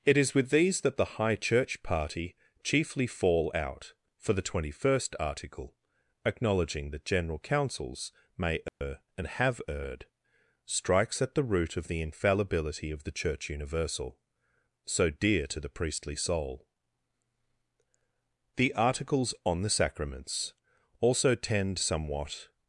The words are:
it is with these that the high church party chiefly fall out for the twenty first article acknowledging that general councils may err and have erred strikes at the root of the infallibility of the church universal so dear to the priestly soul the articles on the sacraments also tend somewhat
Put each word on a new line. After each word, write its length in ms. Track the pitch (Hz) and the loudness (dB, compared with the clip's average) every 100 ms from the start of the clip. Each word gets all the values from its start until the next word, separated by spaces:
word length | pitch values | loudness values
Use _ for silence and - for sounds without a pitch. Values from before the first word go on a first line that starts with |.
it 140 | - 143 | 6 6
is 160 | 131 | 6
with 160 | 139 131 | 2 4
these 320 | 147 180 190 | 4 4 2
that 160 | 143 - | 0 2
the 240 | 95 - | 0 2
high 140 | 110 | 0
church 480 | 104 - 117 - - | 2 2 2 2 -6
party 520 | - 85 76 85 85 _ _ _ | -2 -2 -2 -6 -8 _ _ _
chiefly 420 | - 143 160 139 | 0 2 2 -2
fall 480 | 123 - 95 85 78 | -2 2 4 4 2
out 400 | 82 69 - - _ _ _ | -2 -4 -8 -18 _ _ _
for 140 | - | 0
the 100 | 95 | 0
twenty 300 | - 92 76 | 0 -2 -4
first 420 | - 135 135 - - | 0 0 2 -2 -4
article 560 | 80 69 71 - 65 _ _ _ _ _ | -4 -4 -10 -12 -14 _ _ _ _ _
acknowledging 680 | 113 - 113 98 82 78 71 | -4 0 2 2 0 -2 -6
that 120 | 73 | -8
general 360 | - 95 82 78 | -2 0 0 -6
councils 760 | - 147 139 - 65 64 - _ _ - | -2 0 0 -4 -8 -8 -12 _ _ -4
may 240 | 85 80 | -2 -2
err 340 | - _ 71 67 _ - | -4 _ -8 -8 _ -10
and 100 | 80 | -8
have 340 | - 131 117 - | 0 0 0 -6
erred 380 | 73 67 65 - _ _ _ _ _ | -6 -6 -10 -16 _ _ _ _ _
strikes 560 | - - - 92 113 - | -6 -4 4 4 4 -2
at 140 | - | 0
the 80 | - | 0
root 320 | 131 92 82 | 2 2 2
of 140 | - - | -4 -4
the 120 | 82 | -4
infallibility 920 | 80 - 104 98 98 85 78 - 78 | -4 0 2 2 2 0 -2 -6 -8
of 120 | 76 | -6
the 80 | - | -8
church 380 | - 85 71 - | -4 -4 -4 -6
universal 680 | 73 71 80 80 - 64 - _ _ _ _ _ _ | -8 -4 -2 -2 -4 -8 -12 _ _ _ _ _ _
so 240 | - - 87 | -4 2 2
dear 360 | 76 104 95 69 | 4 2 2 0
to 120 | - | -8
the 100 | 71 | -10
priestly 460 | - 82 - - | -4 -4 -4 -8
soul 500 | 73 - 85 69 64 _ _ _ _ _ _ _ _ _ _ _ _ _ _ _ _ _ _ _ | -6 -2 -2 -2 -10 _ _ _ _ _ _ _ _ _ _ _ _ _ _ _ _ _ _ _
the 180 | - 127 | 0 2
articles 600 | - 117 131 139 139 123 - | 4 2 2 -2 0 0 -2
on 180 | 92 85 | -2 0
the 60 | 104 | 0
sacraments 840 | - 78 - 73 67 67 - - _ _ _ _ _ | 2 0 0 -8 -8 -8 -8 -8 _ _ _ _ _
also 340 | 120 127 139 | 2 4 2
tend 420 | 120 - 104 98 90 | 2 0 0 0 -2
somewhat 720 | - 82 78 71 71 - - _ | -2 -2 -2 -4 -6 -10 -16 _